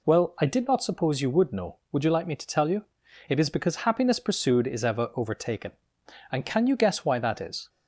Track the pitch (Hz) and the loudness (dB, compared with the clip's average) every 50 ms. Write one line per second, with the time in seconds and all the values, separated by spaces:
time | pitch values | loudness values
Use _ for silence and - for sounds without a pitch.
0 | _ - 160 175 175 - - - 156 143 - 262 240 277 262 - - - 170 - | _ 4 4 4 4 0 0 -2 -2 0 0 -2 0 0 0 0 0 -6 -4 0
1 | 170 156 147 127 139 127 127 175 185 - 110 95 90 82 - _ _ _ - 143 | 0 0 0 0 -2 2 2 2 2 2 0 -8 -8 -8 -12 _ _ _ -4 0
2 | 139 160 160 165 175 175 147 - - - - 160 151 156 185 214 - _ _ _ | 2 2 0 0 0 -4 -8 -8 -10 -4 0 0 0 2 0 -4 -4 _ _ _
3 | _ _ - - - - 139 143 156 143 - 160 - 135 127 - - 233 226 - | _ _ -20 -20 -4 -2 0 2 2 0 0 -2 -2 -2 -4 0 -2 -2 0 2
4 | 254 123 123 - - - 196 - - 131 123 123 120 131 127 110 113 117 110 110 | 2 2 2 0 -2 -4 -4 0 2 4 4 4 2 0 -2 -2 -2 -2 0 -2
5 | 117 - - - 117 110 107 _ - - 110 98 - - - _ _ _ _ _ | -4 -4 -2 -4 -4 -4 -4 _ -4 -6 -6 -6 -6 -12 -14 _ _ _ _ _
6 | _ - - - - - - 135 139 - - 220 233 254 277 226 226 202 175 - | _ -20 -20 -20 -12 -6 -6 -6 -6 -2 0 2 2 2 2 4 2 2 2 0
7 | - 147 127 120 117 117 107 - 95 85 90 - - _ _ _ _ | -2 -2 0 0 0 -2 -4 -4 -8 -10 -10 -14 -16 _ _ _ _